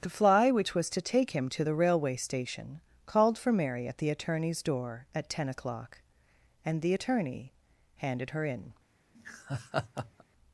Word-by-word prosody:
The 190 - -6
fly 205 +6 +7
which 220 -7 +2
was 170 -2 0
to 185 - -1
take 250 +7 +2
him 140 -5 -1
to 155 - -1
the 155 0 +1
railway 165 -5 +3
station 130 +2 -5 0.3
called 220 +1 +5
for 250 - +1
Mary 130 - 0
at 130 - -8
the 155 -1 0
attorney's 160 +2 -2
door 125 -4 -4
at 155 -1 -4
ten 155 -5 -3
o'clock, 120 - -9 0.6
and 160 0 -2
the 175 +2 +2
attorney 170 - -1 0.4
handed 130 -2 -4
her 155 0 -3
in. 125 -4 -7
155 Hz, 155 wpm, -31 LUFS, 130-180 Hz, 0.6 s, fly